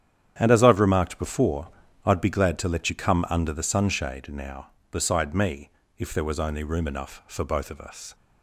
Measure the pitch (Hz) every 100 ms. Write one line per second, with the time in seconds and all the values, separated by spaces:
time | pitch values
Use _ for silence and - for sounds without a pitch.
0 | _ _ _ - 113 117 123 98 101 95
1 | 87 - - - 117 71 76 - _ _
2 | - 92 101 98 92 78 92 82 - 82
3 | - 90 85 85 80 73 - 101 101 -
4 | 71 65 67 71 69 67 - _ _ 87
5 | - 87 76 87 101 71 73 _ _ _
6 | - 90 76 78 78 76 76 82 78 69
7 | 69 - _ - 73 76 - 71 - -
8 | - - _ _